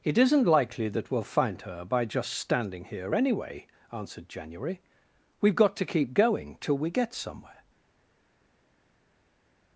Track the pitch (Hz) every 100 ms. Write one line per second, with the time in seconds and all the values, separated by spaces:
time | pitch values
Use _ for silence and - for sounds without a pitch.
0 | 151 165 254 294 208 156 123 - 110 110
1 | - 123 104 - 120 98 101 87 90 123
2 | 117 135 - - - 135 104 90 - 101
3 | 95 175 269 170 64 71 - _ _ 113
4 | 101 - 87 90 80 85 139 185 _ _
5 | _ _ _ _ 208 175 202 - 180 160
6 | 127 131 233 190 73 139 - 139 160 208
7 | 240 - - 78 - - _ _ _ _
8 | _ _ _ _ _ _ _ _ _ _
9 | _ _ _ _ _ _ _